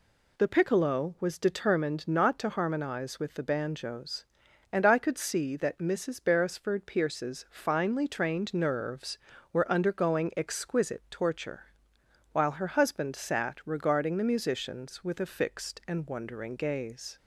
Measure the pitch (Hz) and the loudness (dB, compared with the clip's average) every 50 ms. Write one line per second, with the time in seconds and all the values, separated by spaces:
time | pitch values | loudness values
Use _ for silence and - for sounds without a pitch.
0 | _ _ _ _ _ _ _ - 202 202 - 320 370 - 247 185 165 143 135 131 | _ _ _ _ _ _ _ 0 0 2 4 2 4 6 4 4 4 4 2 0
1 | 147 175 175 _ 185 180 - - - 185 180 - - 220 185 160 151 147 151 156 | -2 -4 -6 _ -4 -4 -4 2 0 0 0 2 2 2 4 4 2 0 -2 -2
2 | - - 160 165 180 240 269 - - 214 - 208 175 160 160 151 147 139 123 123 | -2 0 2 4 4 4 2 0 -4 -4 -2 0 0 0 0 -2 -4 -4 -4 -6
3 | 131 131 - - 156 147 - - 139 127 147 151 151 156 156 - - 117 120 117 | -6 -8 -6 -8 -8 -6 -6 -8 -2 -2 0 0 0 -4 -4 -4 -6 -8 -8 -8
4 | 139 - - - - _ _ _ _ _ _ _ _ _ - 196 190 208 233 247 | -10 -10 -10 -10 -12 _ _ _ _ _ _ _ _ _ -2 4 6 6 6 6
5 | - 311 262 - - - - 180 147 135 135 147 - 143 - - 175 170 190 196 | 4 -2 -2 -2 -6 -2 0 0 0 0 -2 0 -2 -2 0 0 -2 0 0 -2
6 | - - 247 - _ 180 170 170 175 180 - - _ 208 202 196 _ - - 185 | -4 -8 -10 0 _ 4 6 6 4 2 -2 -6 _ -2 -2 -2 _ -2 0 2
7 | 160 151 - - - 123 127 - - _ - - - 165 156 160 175 202 240 269 | 2 2 0 -4 -6 -6 -6 -8 -14 _ -20 -4 0 0 2 2 2 2 2 0
8 | 294 285 - - 180 160 160 170 208 - - 175 170 151 131 120 110 117 127 131 | 0 -2 0 0 0 0 2 0 -2 -2 0 0 2 2 0 0 -2 -6 -8 -8
9 | - - - - _ - - - - _ - 170 - - 185 175 180 196 196 - | -10 -10 -10 -10 _ -20 -20 -20 -20 _ 0 0 2 4 2 2 2 2 2 2
10 | 180 165 160 160 160 170 - - 160 - - - - - - 247 208 - - - | 2 2 2 2 0 0 -2 -4 -4 -4 -6 -8 -8 0 0 0 2 0 -4 -10
11 | _ _ - - 180 170 165 - - - - - - - _ _ _ _ _ _ | _ _ -4 0 0 0 0 -2 -8 -12 -12 -12 -16 -20 _ _ _ _ _ _
12 | _ _ _ _ _ _ _ 151 151 147 143 156 190 175 - 294 285 277 - - | _ _ _ _ _ _ _ 2 2 2 0 -2 -6 0 4 4 4 4 2 -4
13 | 147 135 135 - - - - 117 117 123 131 - - 156 156 147 - 151 147 147 | -4 -4 -4 -8 -4 0 0 0 0 -2 -4 -8 -6 -6 -6 0 2 2 2 4
14 | 147 160 170 190 214 233 240 226 - 151 127 - - - - 123 131 135 - - | 2 0 0 0 0 0 0 0 0 -2 -2 -2 -4 -8 -8 -10 -10 -14 -16 -8
15 | - 180 170 - 190 - - - - - _ - - - - - _ - 175 170 | -6 -6 -4 -4 -6 -8 -2 -2 -2 -2 _ -8 -10 -10 -12 -12 _ -6 -6 -6
16 | 151 135 135 120 117 117 123 107 110 113 127 - 156 147 143 135 127 113 117 127 | -4 -6 -6 -6 -6 -8 -8 -8 -8 -8 -6 -4 -2 -2 -2 -2 -6 -8 -10 -12
17 | - - - _ _ | -14 -14 -14 _ _